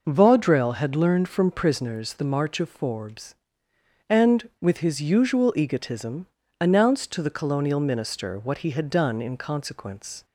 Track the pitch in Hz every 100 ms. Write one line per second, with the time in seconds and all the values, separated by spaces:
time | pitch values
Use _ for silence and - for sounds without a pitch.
0 | - 143 214 247 190 147 120 117 143 147
1 | 170 180 175 - 185 - 165 139 120 110
2 | 110 - 143 139 151 - 165 _ 139 110
3 | 107 110 - _ _ _ _ _ _ _
4 | _ 220 233 240 233 _ 175 175 165 143
5 | 147 208 254 254 247 - 147 131 - 120
6 | 113 139 185 _ _ _ 175 196 233 269
7 | - - 147 - 147 143 143 143 143 120
8 | 107 - 95 98 117 139 165 135 147 175
9 | 143 113 117 127 - 147 - 135 101 98
10 | - - _